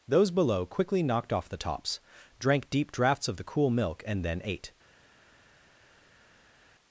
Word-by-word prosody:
Those 200 Hz, 0 st, +6 dB
below 115 Hz, -, +2 dB
quickly 190 Hz, -, 0 dB
knocked 120 Hz, -5 st, 0 dB
off -, -, -1 dB
the -, -, -9 dB
tops, -, -, -3 dB, 0.4 s
drank 135 Hz, +1 st, +2 dB
deep 145 Hz, +2 st, 0 dB
draughts 130 Hz, +3 st, +3 dB
of 120 Hz, -7 st, -4 dB
the -, -, -9 dB
cool 145 Hz, -2 st, +2 dB
milk 115 Hz, -9 st, 0 dB
and 100 Hz, -5 st, -2 dB
then 85 Hz, +2 st, -3 dB
ate. 100 Hz, -5 st, -6 dB
125 Hz, 150 wpm, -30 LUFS, 100-150 Hz, 0.4 s, Those